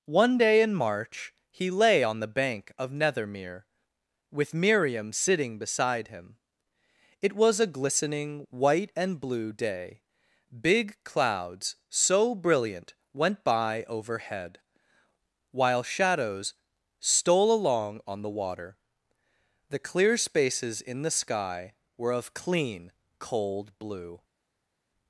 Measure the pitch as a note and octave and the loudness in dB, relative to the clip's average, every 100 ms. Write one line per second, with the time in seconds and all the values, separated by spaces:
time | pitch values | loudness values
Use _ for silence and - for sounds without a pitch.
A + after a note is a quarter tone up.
0 | - D#3+ A#3+ B3 A3 A3 A3 G3 A2+ G#2 | 4 4 6 6 6 6 4 2 0 -2
1 | A2 - - _ _ - F#3 F#3 A3+ F3+ | -6 -12 -16 _ _ -6 -4 4 6 6
2 | A#2 A2 A2 A2 C3+ G#2+ - - C3 C#3 | 2 -2 -4 -2 -2 -4 -12 -10 -8 0
3 | D3+ B2+ G#2 G2+ F#2 F2+ _ _ _ _ | 0 0 -6 -8 -12 -14 _ _ _ _
4 | _ _ _ C#3+ D3 D#3+ G3 A3 D3+ A2+ | _ _ _ -4 -4 0 2 4 2 -2
5 | G#2+ - - F3+ B2+ A2 G#2 - B2+ A#2+ | -6 -4 0 0 -2 -6 -8 -2 -2 -2
6 | G#2+ F#2+ F#2 A2 _ _ _ _ _ _ | -6 -16 -18 -20 _ _ _ _ _ _
7 | _ _ G3 F#3+ A3 G#3 A3 C3 C3+ - | _ _ -4 4 4 4 0 0 0 0
8 | D3+ D3 D3 D3 - B2 C3+ D#3+ G#3 - | -2 -4 -6 -10 -14 2 4 4 0 -4
9 | F#3 E3 C3 A#2+ A2 G#2+ A2+ F#2 F2+ G#2+ | -4 -4 -4 -4 -4 -4 -4 -4 -10 -16
10 | _ _ _ _ _ A#2+ D#3+ A3 G#3 - | _ _ _ _ _ -2 4 4 2 -10
11 | - D#3 B2 G2 F2+ F#2 - - _ - | -6 0 0 0 -6 -8 -10 -10 _ 0
12 | - F#3+ A#3 G#3+ E3+ D3 A2+ F2+ - _ | 2 4 2 0 2 2 2 -6 -14 _
13 | _ C3+ E3+ G#3 - A2+ A2+ A2 - A2+ | _ -2 -2 0 0 0 0 -4 -6 -8
14 | G#2+ A2+ - G2+ F2 F#2 _ _ _ _ | -6 -8 -6 -10 -10 -16 _ _ _ _
15 | _ _ _ _ _ B2+ B2+ B2 B2+ - | _ _ _ _ _ 0 2 2 -2 0
16 | F#3+ F3 A2 G2 G2+ _ _ _ _ _ | 2 2 -2 -4 -8 _ _ _ _ _
17 | - - - F3+ G#3+ A3+ E3+ A#2+ G#2 G#2+ | -2 0 4 6 6 4 2 0 -2 -8
18 | - G2+ G#2 G#2 F#2+ F2+ F2 _ _ _ | -10 -8 -6 -4 -6 -6 -12 _ _ _
19 | _ _ _ _ _ _ _ C#3 - F3 | _ _ _ _ _ _ _ -10 -6 2
20 | G3+ A#3 - E3 C3 - B2 A2 - B2+ | 2 2 0 0 0 -2 -6 -8 -10 -6
21 | D#3 - - A2 F#2+ F2+ F#2 _ _ - | -4 -4 -2 -4 -4 -8 -12 _ _ -6
22 | A#2+ B2 - - - F3 C3+ F#2+ E2+ _ | -2 -2 -6 -10 -4 -2 -2 -8 -16 _
23 | _ _ - A#2 G2+ G2 G#2 _ A2 G2 | _ _ -6 -4 -4 -6 -10 _ -10 -10
24 | E2+ E2+ _ _ _ _ _ _ _ _ | -12 -16 _ _ _ _ _ _ _ _